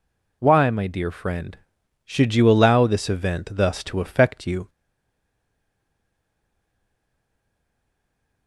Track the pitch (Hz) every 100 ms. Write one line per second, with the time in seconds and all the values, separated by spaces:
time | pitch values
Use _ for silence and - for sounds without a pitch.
0 | _ _ _ _ 123 156 135 110 95 90
1 | 87 - 95 87 92 - _ _ _ _
2 | _ - 123 110 117 110 113 120 120 104
3 | - 95 92 87 90 101 95 - - 95
4 | 87 - 127 - - 92 92 _ _ _
5 | _ _ _ _ _ _ _ _ _ _
6 | _ _ _ _ _ _ _ _ _ _
7 | _ _ _ _ _ _ _ _ _ _
8 | _ _ _ _